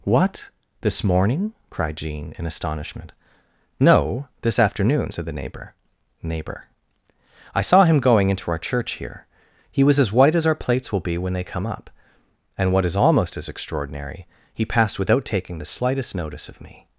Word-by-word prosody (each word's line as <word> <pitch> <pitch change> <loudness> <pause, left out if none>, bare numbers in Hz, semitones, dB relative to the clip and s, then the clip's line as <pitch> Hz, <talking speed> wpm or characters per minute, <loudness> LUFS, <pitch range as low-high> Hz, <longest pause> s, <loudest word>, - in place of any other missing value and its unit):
"What! - - +1 0.3
this - - +4
morning?" 110 - +1 0.2
cried 80 -3 -4
Jean, 75 -1 -8
in 85 - -5
astonishment. 75 -2 -7 0.7
"No; 135 +4 +4
this 115 -1 +1
afternoon," 115 +4 +1
said 85 - -5
the 80 - -6
neighbor 70 -2 -10 0.5
neighbor 80 -1 -8 0.8
"I - - +1
saw 185 - +7
him 160 -4 +4
going 115 -7 +4
into 95 -3 -3
our 85 - -1
church 120 +7 -3
here. - - -10 0.4
He 135 - +2
was 145 0 +6
as 115 -7 +3
white 135 +8 +5
as 165 -1 +3
our 160 -1 +3
plates 125 -5 -2
will 95 - 0
be 85 0 -3
when 90 +1 -4
they 90 0 -3
come 95 +2 -6
up. 115 - -8 0.7
And 95 -1 +1
what 95 -1 +2
is 85 - 0
almost - - +3
as - - -5
extraordinary, 70 +6 -6 0.3
he 110 - -2
passed 110 -1 +1
without 110 +7 +1
taking 90 -4 -4
the 75 - -9
slightest 125 - 0
notice 80 -4 -4
of - - -19
me." - - -20
95 Hz, 175 wpm, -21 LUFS, 85-125 Hz, 0.8 s, saw